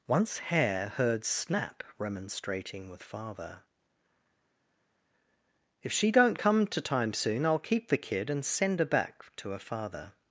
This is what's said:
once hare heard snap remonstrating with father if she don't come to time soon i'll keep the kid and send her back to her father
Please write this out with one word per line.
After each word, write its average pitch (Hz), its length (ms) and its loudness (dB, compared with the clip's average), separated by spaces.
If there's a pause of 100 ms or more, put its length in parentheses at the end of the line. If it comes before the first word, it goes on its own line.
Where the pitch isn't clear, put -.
once 185 320 2
hare 104 500 0
heard 117 360 0
snap - 600 -4 (140)
remonstrating 95 920 -6
with 87 140 -14
father 98 600 -10 (2250)
if 120 100 -6
she 214 200 2
don't 247 280 6
come 214 300 4
to - 140 -4
time 120 320 0
soon 117 320 0
i'll 160 140 4
keep 226 300 -2
the 143 80 4
kid 104 340 -2
and 143 140 -2
send 196 340 0
her 165 60 2
back - 520 -2
to - 140 -10
her 98 80 -6
father 101 540 -8 (180)